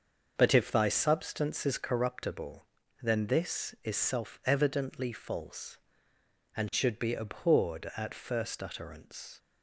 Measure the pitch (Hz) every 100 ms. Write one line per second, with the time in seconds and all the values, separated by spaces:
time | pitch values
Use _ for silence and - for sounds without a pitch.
0 | _ _ _ - 120 127 - 120 107 -
1 | - 160 - - 151 156 143 - - 120
2 | 123 - 101 82 73 73 _ _ _ _
3 | 117 110 104 139 180 - - - - -
4 | - 127 110 - - 139 143 143 135 -
5 | 127 113 - 95 80 - - - _ _
6 | _ _ _ _ _ - 107 - 127 107
7 | 117 - 107 - 170 147 90 80 - -
8 | 110 - - 120 110 - 95 - 78 78
9 | 78 - - - _ _